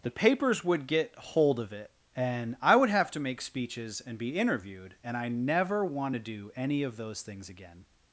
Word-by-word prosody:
The 120 Hz, -, -4 dB
papers 235 Hz, -, +3 dB
would 175 Hz, -6 st, +1 dB
get 160 Hz, +2 st, +1 dB
hold 145 Hz, -5 st, +2 dB
of 110 Hz, -3 st, -7 dB
it, 105 Hz, 0 st, -13 dB, 0.2 s
and 120 Hz, -2 st, -3 dB
I -, -, +9 dB
would 260 Hz, +1 st, +6 dB
have 205 Hz, -1 st, +3 dB
to 155 Hz, -, -6 dB
make 130 Hz, -3 st, -4 dB
speeches 120 Hz, -3 st, -6 dB
and 120 Hz, -3 st, -11 dB
be 120 Hz, +8 st, -5 dB
interviewed, 95 Hz, -, -2 dB
and 120 Hz, 0 st, -6 dB
I 120 Hz, 0 st, -3 dB
never 175 Hz, +12 st, +1 dB
want 140 Hz, -5 st, -3 dB
to 120 Hz, -, -4 dB
do 110 Hz, -2 st, -11 dB
any 140 Hz, +3 st, -1 dB
of 125 Hz, -5 st, -5 dB
those 110 Hz, -4 st, -8 dB
things 100 Hz, -3 st, -13 dB
again." 90 Hz, -1 st, -19 dB
125 Hz, 205 wpm, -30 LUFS, 110-155 Hz, 0.2 s, I